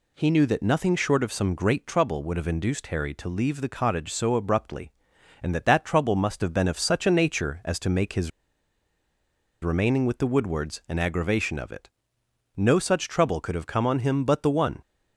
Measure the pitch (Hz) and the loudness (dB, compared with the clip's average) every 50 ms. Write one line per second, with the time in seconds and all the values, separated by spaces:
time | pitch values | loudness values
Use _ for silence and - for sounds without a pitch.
0 | _ _ _ - 151 151 165 156 147 117 110 - - 104 139 160 - 185 180 - | _ _ _ -2 0 2 4 4 4 4 2 0 2 0 0 2 2 0 0 0
1 | - - 143 131 127 110 - - 104 95 87 - 87 101 135 - _ - - 175 | 2 2 2 2 2 -2 -2 -2 0 0 0 0 0 0 0 0 _ -4 0 0
2 | 165 117 82 71 71 82 87 85 76 87 82 82 82 113 143 - - - 85 78 | 0 0 -2 -6 -4 -4 -4 -2 -2 -2 -2 -2 -2 -2 -4 -4 -8 -6 -4 -4
3 | 73 71 71 - - 92 90 95 117 143 147 143 131 127 - - 123 120 92 82 | -4 -4 -8 -8 -8 -6 -4 -2 -2 -2 -2 -4 -6 -8 -4 -2 -2 0 0 -2
4 | 78 - - - 117 113 123 117 101 98 104 113 - - 73 - - - _ _ | -6 -6 -6 -2 0 0 0 0 0 0 0 0 0 -4 -12 -12 -12 -14 _ _
5 | _ _ _ _ _ - - _ - 90 85 82 - - 135 156 _ - - 156 | _ _ _ _ _ -20 -16 _ -4 -2 -2 0 4 4 2 2 _ 2 0 2
6 | 147 117 101 98 98 104 - - 104 90 80 95 90 92 - - - - 170 - | 2 4 2 2 2 0 0 -2 -4 0 2 2 2 2 0 -2 -2 -2 -2 0
7 | - 196 180 165 165 156 - - 87 71 73 87 - - 90 - - 98 90 92 | 2 2 4 4 2 0 0 -2 -4 -4 -4 -6 -6 -6 -6 -2 0 0 0 0
8 | 104 - - 101 87 80 _ _ _ _ _ _ _ _ _ _ _ _ _ _ | 0 0 -2 -4 -4 -4 _ _ _ _ _ _ _ _ _ _ _ _ _ _
9 | _ _ _ _ _ _ _ _ _ _ _ _ 85 85 82 90 101 117 131 135 | _ _ _ _ _ _ _ _ _ _ _ _ -2 0 2 2 2 4 2 2
10 | 131 120 120 _ 139 123 123 139 117 95 80 76 76 78 - - _ - 82 87 | 2 0 0 _ -2 2 2 0 0 0 -4 -4 -4 -6 -8 -14 _ -6 -2 0
11 | 85 87 82 87 82 90 107 110 - - 82 71 62 - 52 - - - _ _ | 0 0 0 -2 0 0 0 0 0 -2 -4 -6 -8 -10 -12 -16 -16 -20 _ _
12 | _ _ _ _ _ _ _ _ _ _ _ - 98 117 143 185 - - 190 170 | _ _ _ _ _ _ _ _ _ _ _ 2 4 4 4 4 4 2 0 0
13 | - - - - 165 123 87 78 - - 87 85 80 - - 110 117 123 131 135 | 0 -4 0 0 2 2 2 -4 -2 -4 -4 -4 -6 -2 -2 0 0 2 0 0
14 | 117 139 135 139 135 120 147 - - 147 143 156 156 98 67 - _ _ _ _ | 0 0 0 0 2 0 0 2 2 0 2 2 0 -2 -4 -8 _ _ _ _
15 | _ _ _ | _ _ _